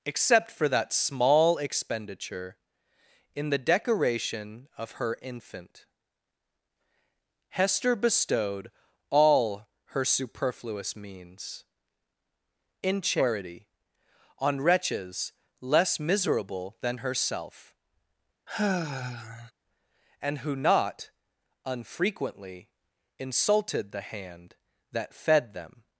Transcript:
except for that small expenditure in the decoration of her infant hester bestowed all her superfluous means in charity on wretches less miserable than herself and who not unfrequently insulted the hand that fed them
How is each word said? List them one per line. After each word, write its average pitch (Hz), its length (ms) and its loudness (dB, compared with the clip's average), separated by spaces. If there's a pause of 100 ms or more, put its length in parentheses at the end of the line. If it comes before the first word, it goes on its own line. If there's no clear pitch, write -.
except 226 440 4
for - 180 0
that 123 260 2
small 147 640 4
expenditure 101 1000 -6 (800)
in 147 160 -2
the 139 80 2
decoration 127 1160 0
of 113 180 -8
her 117 280 -4
infant 117 640 -12 (1600)
hester 220 460 2
bestowed 110 760 0 (400)
all 139 560 4 (200)
her 135 160 -2
superfluous 117 920 -4
means 92 720 -14 (1160)
in 190 200 0
charity 107 680 0 (720)
on 139 220 0
wretches 123 720 0 (260)
less 151 400 4
miserable 117 840 -2
than 123 180 -4
herself 117 760 -6 (2500)
and 143 180 -2
who 139 140 -2
not 135 580 2 (540)
unfrequently 120 1040 -4 (480)
insulted 131 760 0
the 101 80 -6
hand 87 560 -12 (340)
that 113 220 -4
fed 143 400 2
them 85 300 -12 (180)